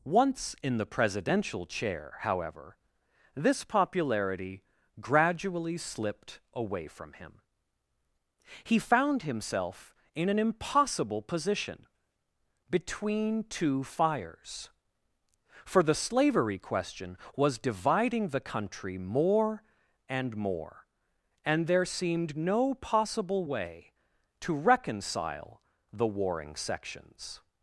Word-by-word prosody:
Once 245 - +3
in 130 -4 0
the 105 - -1
presidential 115 - 0
chair, - - -5
however, - - -4 0.6
this 270 0 +2
popularity 100 - 0 0.4
gradually 165 - +2
slipped 110 -9 -6
away - - -5
from - - -16
him. - - -18 1.2
He 225 0 +4
found 260 +5 +4
himself 115 - -5 0.2
in 165 +4 0
an 200 +1 +3
impossible 225 - +2
position, 170 - -3 0.8
between 215 +4 -1
two 145 -10 -1
fires, 140 - -2 0.9
for 185 - +6
the 155 -2 +4
slavery 245 - +3
question 90 0 -5 0.2
was 140 -3 +2
dividing 205 - +2
the 135 - -1
country 100 -6 -7
more 190 - +2 0.5
and 130 -3 -3
more 90 -7 -5 0.6
and 155 +2 +2
there 180 +1 +4
seemed 170 -3 -2
no 215 +12 +2
possible 220 -5 0
way 85 - -6 0.5
to 175 - -2
reconcile 145 - +1 0.3
the 115 +2 +1
warring 90 -8 -3
sections. - - -8
160 Hz, 100 wpm, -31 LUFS, -, 1.2 s, for